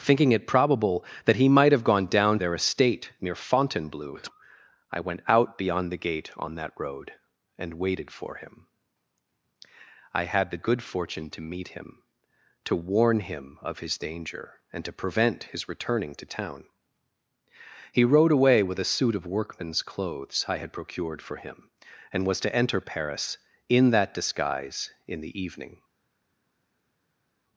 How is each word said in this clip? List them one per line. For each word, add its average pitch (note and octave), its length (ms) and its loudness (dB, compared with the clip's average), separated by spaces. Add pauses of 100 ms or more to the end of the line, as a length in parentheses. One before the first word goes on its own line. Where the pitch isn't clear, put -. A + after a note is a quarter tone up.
Thinking C#3 300 6
it A2 160 2
probable A#2 580 2 (200)
that A2 100 6
he C3 120 6
might C#3 240 8
have B2+ 120 4
gone G2+ 240 4
down G#2+ 320 4
their F2+ 160 0
estate - 580 0 (120)
near F2+ 120 -4
Fontainebleau, D#2 840 -2 (720)
I E2+ 80 -4
went F2 260 -6
out A#2 300 4
beyond F2+ 340 0
the F2+ 60 -4
gate E2 400 -4
on D#2+ 200 -8
that D#2+ 200 -8
road C#2+ 360 -8 (440)
and E2+ 220 -10
waited F2+ 320 -4
for - 240 -12
him. - 320 -18 (1500)
I F2 120 -2
had F2+ 260 0
the E2+ 80 -6
good A#2+ 240 0
fortune E2 480 -6
to - 100 -14
meet F2 280 -10
him, - 340 -16 (600)
to G2 120 0
warn G#2+ 440 2
him D2 420 -12
of E2 160 -8
his E2 180 -6
danger, D#2+ 600 -10 (140)
and E2+ 140 -8
to - 80 -8
prevent G#2+ 520 0
his - 240 -10
returning F2 480 -4
to - 100 -16
town. D2+ 380 -10 (1300)
He A#2+ 140 4
rode D3+ 280 6
away C3 300 6
with F#2 160 -2
a F#2 60 -2
suit A#2 300 0
of E2+ 100 -4
workman's F2 560 -6
clothes D#2 680 -6
I F2+ 120 -2
had D#2+ 120 -10
procured D#2+ 520 -8
for D2 140 -10
him, - 340 -16 (420)
and F#2+ 140 0
was F#2+ 140 0
to G#2+ 140 -2
enter A#2+ 240 2
Paris - 600 -6 (320)
in B2+ 220 6
that G2+ 200 4
disguise C#2 800 -6 (160)
in E2 160 -8
the E2+ 180 -8
evening. E2 380 -10 (1800)